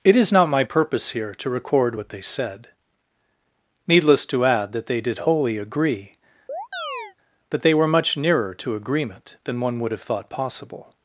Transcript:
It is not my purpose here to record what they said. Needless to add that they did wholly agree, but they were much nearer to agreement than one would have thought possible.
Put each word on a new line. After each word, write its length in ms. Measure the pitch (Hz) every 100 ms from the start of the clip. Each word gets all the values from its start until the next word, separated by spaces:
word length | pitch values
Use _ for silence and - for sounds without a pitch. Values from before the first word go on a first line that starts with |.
It 120 | 190
is 160 | 226 208
not 180 | 196 165
my 140 | 139
purpose 480 | 127 160 151 117 -
here 240 | 120 107
to 160 | 98 135
record 480 | 123 - 139 120 113
what 140 | 104
they 120 | 101
said. 460 | - - 117 101 117 _ _ _ _ _ _ _ _ _ _ _ -
Needless 400 | 170 151 139 -
to 180 | 127 127
add 260 | 117 101
that 140 | 113 -
they 160 | 120
did 180 | 117 110
wholly 380 | - 160 127 107
agree, 600 | 104 139 156 104 98 _ _ _ - 640 932 698 605 494 415 _ _ _ _
but 120 | 147
they 120 | 160
were 140 | 156 156
much 300 | 165 156 151
nearer 360 | 156 156 98 90
to 200 | 135 107
agreement 600 | 107 147 127 92 - - -
than 160 | 123
one 180 | 123 120
would 120 | 117
have 100 | 107
thought 280 | - 107 -
possible. 600 | - 135 - 120 - - _